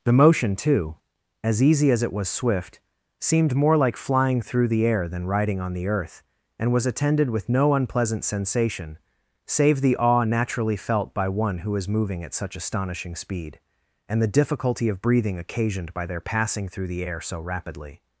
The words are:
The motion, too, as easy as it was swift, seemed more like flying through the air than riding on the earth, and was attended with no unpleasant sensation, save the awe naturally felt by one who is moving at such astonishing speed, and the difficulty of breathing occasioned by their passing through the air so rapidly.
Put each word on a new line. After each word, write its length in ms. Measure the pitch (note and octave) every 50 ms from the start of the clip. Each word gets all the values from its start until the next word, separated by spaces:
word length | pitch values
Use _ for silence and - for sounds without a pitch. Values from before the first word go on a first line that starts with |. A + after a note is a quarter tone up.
| _
The 100 | B2 A#2+
motion, 420 | C3 C#3+ D#3+ E3 - B2 G#2 G2
too, 400 | - - D3+ C#3+ G#2 E2 D#2+ D#2+ _ _ _ _ _ _ _ _ _ -
as 180 | A2+ A2 G#2
easy 300 | B2+ D3 D#3+ C#3 D3+ C#3
as 100 | B2 G#2+
it 100 | A#2 -
was 160 | E2+ G#2 F#2+
swift, 520 | - - - B2+ A#2+ G#2 F2+ F2 - - _ _ _ _ _ _ _ _ _
seemed 340 | - - E3 D#3+ D#3+ D3 B2+
more 240 | C3+ C#3+ D3+ D#3+
like 180 | D#3 C#3 B2 A2
flying 460 | - - - C3+ C3 C3 C3 B2+ B2
through 260 | G#2+ - - B2 A#2+
the 160 | A2+ A2+ A2 A2
air 240 | A#2 A2+ G2+ F2
than 200 | E2 E2+ F2 F2+
riding 320 | F2+ G2 G#2 G#2+ G#2 G2 F#2+
on 140 | F2+ F2+ F2+
the 120 | F2+ F2
earth, 380 | G2 G#2+ G2+ E2 - - - _ _ _ _ _ _ _
and 160 | - A2 A#2+ A#2+
was 140 | B2 A#2
attended 420 | B2+ A#2+ - D3 D3 D3+ D3 D3 B2+
with 200 | A2 G#2+ - -
no 260 | B2 C3 C#3+ D3 C#3+
unpleasant 500 | C3+ C3 - - B2 A#2+ G#2+ A2 G#2 -
sensation, 720 | - G#2+ G2+ G2 - - B2 A#2 A2+ - - E2+ D#2 D#2 - _ _ _ _ _ _ _ _ _
save 360 | - - - C#3+ D3+ D3+ C3+
the 140 | C3+ C3 B2
awe 280 | - A#2+ A#2+ A#2+ A#2+ A#2
naturally 540 | A2 A2+ A#2 A#2+ - - B2 A2+ A2 G#2+
felt 360 | G2 - - A#2 G#2+ G2 - _
by 160 | G#2 F#2+ F#2+
one 300 | F#2+ G#2 A2 G#2+ F#2 E2+
who 160 | E2 G#2 G2+
is 120 | G2+ F2+
moving 360 | F#2+ G#2 A2 A2 G2 G2 E2+ E2+
at 100 | D2 -
such 220 | - G#2 F#2+ -
astonishing 600 | F#2 - - - G2+ F#2+ F#2 F2+ - - F2 E2+
speed, 440 | - - - G2 F2+ E2 D2+ - - _ _ _ _ _ _ _ _ _ -
and 100 | G#2+ A2+
the 80 | A2+
difficulty 640 | G#2+ F#2+ C#3+ D3 - D3+ B2+ - B2+ A#2+ - A#2+ A2
of 140 | G2+ F#2 -
breathing 340 | A#2+ B2 B2 G#2 G#2+ F#2+
occasioned 560 | F2 E2+ - - A#2+ A2+ A2 F#2+ G2 F2 D#2+ -
by 140 | F2+ F2
their 140 | F2 F2+ E2+
passing 460 | _ - A2 A2 A2 G#2+ - G#2+ G2
through 200 | F#2 - G2 F#2
the 160 | F2 F2+ F2 F2+
air 180 | F2+ E2+ E2
so 180 | - - F2+ E2
rapidly. 640 | D#2+ F2 F2+ F2+ - E2+ D2+ D2 D2 D2 C#2 - _ _ _ _